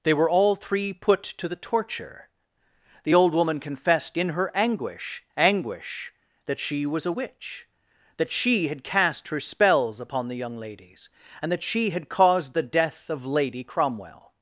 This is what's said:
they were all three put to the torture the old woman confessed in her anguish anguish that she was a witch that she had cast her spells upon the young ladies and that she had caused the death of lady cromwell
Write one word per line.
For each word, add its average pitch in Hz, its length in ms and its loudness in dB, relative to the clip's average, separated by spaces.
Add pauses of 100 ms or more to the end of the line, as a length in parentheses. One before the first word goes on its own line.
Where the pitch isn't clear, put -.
they 160 100 4
were 156 160 4
all 196 260 4
three 202 380 -4
put 196 300 2
to - 240 -6
the 175 80 -4
torture - 720 -6 (720)
the 156 120 4
old 175 200 6
woman 160 260 2
confessed 151 560 0
in 175 140 -2
her 175 240 -4
anguish 175 680 -4 (120)
anguish 156 760 -2 (340)
that 139 140 -4
she 143 260 -4
was 151 200 -2
a 175 60 -2
witch - 580 -10 (500)
that 160 140 -2
she 226 360 2
had 143 160 -6
cast 180 460 0
her 151 100 -4
spells 135 600 2
upon 123 280 -4
the 123 100 -6
young 120 180 -6
ladies 104 540 -12 (320)
and 160 100 -2
that 175 120 -2
she 226 260 0
had 165 200 -6
caused 180 440 4
the 165 80 0
death 160 480 -2
of 139 160 -6
lady 131 380 0
cromwell 113 760 -4